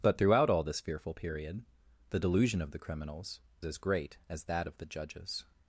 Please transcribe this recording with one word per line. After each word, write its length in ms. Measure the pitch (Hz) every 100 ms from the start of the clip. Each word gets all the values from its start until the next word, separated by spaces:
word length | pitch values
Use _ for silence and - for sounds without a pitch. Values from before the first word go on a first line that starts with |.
But 160 | 107 -
throughout 320 | 98 120 147
all 140 | 87
this 180 | 76 73
fearful 320 | - 76 -
period 520 | 82 85 76 76 98 - _ _ _ _
the 100 | 95
delusion 420 | 90 92 123 101
of 100 | 73
the 60 | -
criminals 640 | - 76 73 78 95 - _ _
as 140 | 82 76
great 400 | 95 95 71 - _
as 160 | 80
that 240 | - 85 82
of 100 | -
the 80 | 80
judges. 580 | 80 76 - - - - _